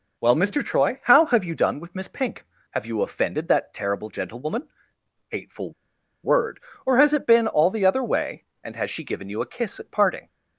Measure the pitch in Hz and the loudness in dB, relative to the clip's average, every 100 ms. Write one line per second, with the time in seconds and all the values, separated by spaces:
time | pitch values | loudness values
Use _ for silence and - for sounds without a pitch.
0 | _ _ 117 135 185 294 - 147 147 262 | _ _ 2 2 0 -2 -2 0 0 -2
1 | - 269 320 233 180 156 101 135 170 185 | 4 4 6 0 0 0 0 0 -8 -10
2 | 156 - 180 - _ _ _ 131 117 110 | -10 -6 -6 -6 _ _ _ -6 -4 -2
3 | 98 - 95 104 165 151 - - 101 101 | -2 -2 -2 -2 0 0 0 -6 -2 -2
4 | 107 101 92 117 147 214 - _ _ _ | -4 -6 -6 -6 -6 -6 -8 _ _ _
5 | _ _ _ 101 92 - 90 - _ _ | _ _ _ -10 -10 -10 -10 -10 _ _
6 | _ _ 110 143 69 62 - - - 247 | _ _ 2 2 2 -8 -20 -8 0 4
7 | 294 294 294 233 226 - 170 208 185 262 | 4 2 4 4 4 2 0 2 2 2
8 | 226 101 71 - _ _ 113 110 101 - | -2 -2 -2 -10 _ _ -12 -6 -6 -6
9 | 156 98 98 104 113 - 226 - - - | -6 -6 -4 -6 -6 -4 -6 -6 -8 0
10 | 196 - _ _ _ | 0 0 _ _ _